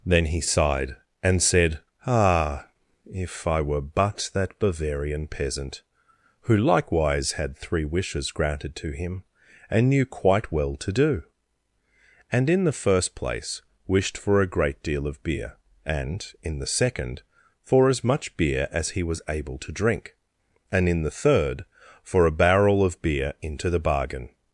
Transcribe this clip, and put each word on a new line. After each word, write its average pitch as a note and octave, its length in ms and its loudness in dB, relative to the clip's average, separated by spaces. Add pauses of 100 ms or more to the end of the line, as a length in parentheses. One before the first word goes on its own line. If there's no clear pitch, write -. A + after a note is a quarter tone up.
Then E2+ 220 4
he D#2+ 140 -2
sighed C2+ 540 0 (260)
and F#2 220 2
said, E2+ 360 2 (280)
"Ah, F2+ 640 0 (360)
if - 400 -10
I D#2+ 160 0
were D2 200 -2
but G2 520 -4
that F#2+ 240 -4
Bavarian D2+ 680 -4
peasant, C#2 560 -8 (600)
who A2+ 140 2
likewise D#2+ 760 0
had C#2 260 -6
three D#2+ 260 -4
wishes D2+ 480 -4
granted D2 440 -4
to D#2+ 160 -8
him, F2 320 -8 (460)
and A#2+ 200 2
knew C3+ 160 2
quite - 460 2
well C#2+ 260 -2
to - 140 -6
do, A#2+ 320 0 (1080)
and B2+ 160 2
in F#3 160 2
the D#3 80 2
first - 420 2
place - 480 -8 (260)
wished F#2+ 280 2
for G2+ 240 2
a F#2+ 80 2
great D2+ 340 0
deal C#2+ 240 -2
of D2 160 -6
beer, B1+ 360 -4 (260)
and D2 580 -4
in D2+ 180 -6
the C2+ 60 -4
second C2 560 -2 (420)
for C3 260 6
as B2+ 140 -2
much - 320 -2
beer C#2 360 0
as E2 180 -2
he F2+ 140 -4
was E2 240 -4
able C#2+ 300 -6
to - 140 -12
drink, G2 440 -2 (560)
and F#2 160 2
in E2+ 140 2
the D2+ 100 -2
third D2+ 540 0 (360)
for F2+ 240 4
a D#2+ 60 4
barrel G2 520 4
of F2+ 180 -2
beer C#2+ 400 -2
into D#2 280 -4
the E2+ 100 2
bargain." C2+ 500 -2 (240)